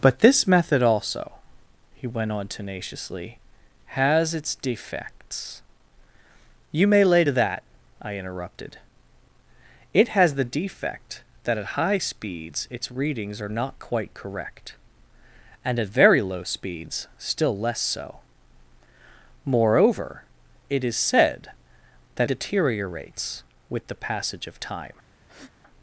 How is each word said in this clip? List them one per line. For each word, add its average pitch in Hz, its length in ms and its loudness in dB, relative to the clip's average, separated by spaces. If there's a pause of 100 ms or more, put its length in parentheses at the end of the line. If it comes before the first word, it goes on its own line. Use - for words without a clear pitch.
"But 131 200 4
this 262 260 6
method 175 340 4
also," - 600 0 (520)
he - 140 -10
went 113 240 -2
on 101 160 -4
tenaciously, 98 920 -10 (540)
"has 156 400 2
its 156 220 -6
defects." - 1040 -10 (1080)
"You 175 160 4
may 202 160 6
lay 175 200 6
to 151 120 4
that," 107 320 0 (360)
I 104 140 -6
interrupted. 92 600 -8 (1160)
"It 220 160 6
has 175 260 4
the 135 100 2
defect - 800 -6 (200)
that 113 140 0
at 101 200 -6
high 185 200 2
speeds 87 760 -8
its 123 220 -10
readings 117 480 -4
are 104 80 -6
not 117 320 -4
quite 113 320 -4
correct, - 640 -12 (880)
and 123 140 -2
at 104 100 -2
very 139 320 6
low 92 240 -4
speeds 82 720 -8
still 123 420 -2
less 113 220 -4
so. - 400 -8 (1200)
Moreover, 120 800 2 (460)
it 135 160 -2
is 117 100 -2
said - 560 2 (640)
that 120 140 0
deteriorates 110 1200 -2 (280)
with 120 160 -4
the - 160 -10
passage 101 440 -6
of 82 120 -16
time." 85 340 -10 (880)